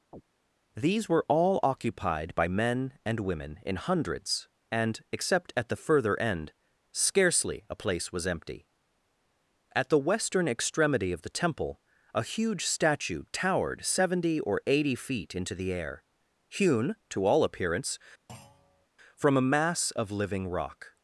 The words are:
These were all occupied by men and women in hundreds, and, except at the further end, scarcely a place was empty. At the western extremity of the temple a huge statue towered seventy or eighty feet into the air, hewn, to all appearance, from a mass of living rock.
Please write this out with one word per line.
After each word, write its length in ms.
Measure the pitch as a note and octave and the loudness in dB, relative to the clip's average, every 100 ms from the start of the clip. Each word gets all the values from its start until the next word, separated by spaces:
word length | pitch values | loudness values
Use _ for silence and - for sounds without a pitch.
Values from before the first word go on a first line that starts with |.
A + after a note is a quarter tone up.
| _ - _ _ _ _ _ | _ -20 _ _ _ _ _
These 320 | - D3 G#3+ G3+ | -2 0 0 2
were 200 | E3 - | 0 4
all 320 | D3+ F3+ F#3+ | 4 4 4
occupied 720 | C3+ C3 A#2 - F#2+ D#2 E2 | 2 0 -4 -2 -2 -2 -2
by 140 | - E2+ | 0 2
men 500 | F#2+ A#2 B2 C3 - | 2 0 0 -4 -6
and 160 | G#2+ A2+ | -4 -2
women 400 | F#2+ D#2+ D2 E2+ | -2 -4 -6 -8
in 120 | - F#2 | -4 -4
hundreds, 720 | - F3+ G2 C2+ - - - _ _ | 0 0 0 -4 -4 -6 -8 _ _
and, 340 | A2+ A2+ A2 _ | -2 0 -2 _
except 400 | - - F#3 - | -6 0 0 0
at 140 | - - | -4 -2
the 80 | G#2+ | -6
further 420 | - D3+ G#2+ - | 2 2 4 0
end, 360 | A2+ F2 D#2 _ _ _ _ | 0 -2 -6 _ _ _ _
scarcely 720 | - - G3 F#3 - F#2 C#2 _ | -2 2 4 4 2 -2 -6 _
a 80 | G2 | -6
place 340 | G#2+ F2 - | -2 -2 -4
was 160 | F#2 F2 | -4 -4
empty. 400 | E2+ - A#1+ _ _ _ _ _ _ _ _ _ _ _ A#2+ | -4 -8 -14 _ _ _ _ _ _ _ _ _ _ _ -2
At 140 | C3+ | 4
the 80 | D3+ | 4
western 500 | C#3 A3 - F#3+ E3 | 4 0 0 0 0
extremity 640 | A#2 - - D3+ B2+ F#2 | 0 -2 2 2 2 0
of 100 | F2 | -4
the 140 | - - | -6 -2
temple 440 | E3+ - D2+ C#2 _ _ _ | -2 -2 -6 -6 _ _ _
a 80 | - | -4
huge 420 | A2+ - A3+ F#3 | -4 -2 -2 -2
statue 600 | - - D#3 D3 - D#2+ - | -4 2 2 2 -2 -6 -6
towered 540 | - F#3+ E3 D2+ B1+ - | -4 0 0 0 -4 -2
seventy 520 | - F#3 F3+ E3 D#3 | 0 2 2 0 -2
or 200 | - G2 - | -2 -2 2
eighty 280 | C#3+ D3 | 2 2
feet 400 | A#2+ - B2 - | -2 -4 -6 -4
into 200 | F2+ F2+ | -6 -6
the 180 | F2+ F#2 | -4 -4
air, 320 | F2+ D2+ C#2 _ _ _ _ _ | -4 -6 -10 _ _ _ _ _
hewn, 460 | - F#3+ A#2+ C3+ A3 _ | 2 4 4 0 -4 _
to 160 | - | 0
all 180 | F#2+ D3+ | 4 4
appearance, 560 | A2 - F2+ F2 - - - - - - - _ _ _ _ _ - - | 2 0 -2 -2 -4 -10 -14 -20 -20 -20 -20 _ _ _ _ _ -20 0
from 200 | D3 C3+ | 4 4
a 100 | C3 | 4
mass 440 | C#3+ D#3+ E3+ - | 2 0 -2 -4
of 200 | - G2+ | -4 -4
living 340 | G#2 G2+ G2 F#2 | -2 -2 -2 -4
rock. 460 | F2 C#2 - - _ | -4 -6 -10 -20 _